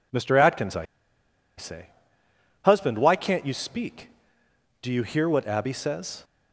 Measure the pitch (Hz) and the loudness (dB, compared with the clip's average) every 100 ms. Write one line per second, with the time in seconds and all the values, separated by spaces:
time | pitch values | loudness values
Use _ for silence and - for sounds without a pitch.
0 | _ 123 - 135 160 - 98 87 82 _ | _ -6 2 6 6 4 -6 -6 -8 _
1 | _ _ _ _ _ - - 82 - _ | _ _ _ _ _ -18 -14 -14 -16 _
2 | _ _ _ _ _ _ - 202 143 107 | _ _ _ _ _ _ 4 4 2 4
3 | 147 185 - 180 139 127 - 233 240 - | 4 4 0 -2 -2 -6 -8 -8 -10 -12
4 | - _ _ _ _ _ _ _ 123 123 | -20 _ _ _ _ _ _ _ -4 -2
5 | 110 156 165 147 107 107 120 131 147 156 | -2 -2 2 0 0 -2 -2 -4 -6 -6
6 | 185 - - _ _ | -10 -14 -18 _ _